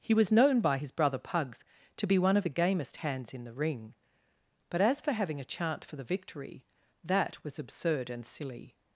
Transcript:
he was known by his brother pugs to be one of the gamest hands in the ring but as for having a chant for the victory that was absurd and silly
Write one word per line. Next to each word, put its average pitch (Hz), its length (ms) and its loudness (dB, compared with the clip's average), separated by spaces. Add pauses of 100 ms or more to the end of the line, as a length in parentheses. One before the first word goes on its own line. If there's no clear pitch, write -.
he - 120 0
was 214 180 6
known 254 280 6
by 143 200 2
his 135 120 -6
brother 135 280 2
pugs 139 460 -4 (340)
to 185 100 -2
be 190 100 4
one 190 180 4
of 196 100 2
the 180 60 0
gamest 170 480 0
hands 135 360 -6
in 123 100 -8
the 120 100 -12
ring 123 420 -4 (760)
but 175 120 0
as 240 200 4
for 285 120 -2
having 160 280 -2
a 131 40 -8
chant - 400 -4
for - 120 -10
the 135 80 -8
victory 147 600 -8 (380)
that 180 400 -2
was 151 160 -6
absurd 135 500 -2
and 120 160 -8
silly 127 520 -10 (180)